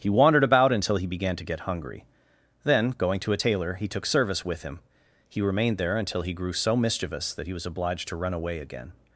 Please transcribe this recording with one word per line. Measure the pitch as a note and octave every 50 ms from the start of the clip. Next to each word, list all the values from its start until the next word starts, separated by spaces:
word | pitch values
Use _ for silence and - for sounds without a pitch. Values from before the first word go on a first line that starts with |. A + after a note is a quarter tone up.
He | - G2+
wandered | G2+ A2 C#3 D#3+ D3+ D3 C3+
about | A#2 C3 B2+ C3 C3+
until | B2+ G#2 F#2 - G#2
he | F#2 F2+
began | F2 F2+ F2+ F#2+ F#2 F2
to | E2 -
get | E2 E2 D#2 - -
hungry; | F2+ E2+ D2 B1 G1+ - - _ _ _ _ _ _ _ _ _ _ _ _
then, | D3 C#3+ A2+ A2 B2
going | B2 - F#2 F2+ G2 G2
to | - A2 G#2
a | G2
tailor, | - A#2+ G#2 F#2 E2+ F2 F#2
he | F#2+ G#2+
took | G2 - G2 -
service | - - D3 B2+ G2 F#2+ - -
with | F2+ E2+ D#2+
him. | - D2 C#2 C2+ _ _ _ _ _ _ _ _ _
He | _ - G#2
remained | G2+ G2 F#2+ G2+ A2+ A#2 G#2+ F#2+
there | F2+ E2+ G2
until | A2+ G2+ - - F#2
he | F2 F#2 F2
grew | F2 F2+ F2+ F2
so | - - A2 A2+
mischievous | B2 A#2 A2+ - - - D#2 D#2 D2 - - -
that | - D2+
he | E2+ F#2
was | F2 -
obliged | F2+ E2 F2+ F2 F2 F2+ E2+ - -
to | F2
run | E2 F2+ F#2 F2+
away | E2 E2 E2+ E2+ D#2+
again. | C#2+ C2+ - B1 B1 F2+ - _ _ _ _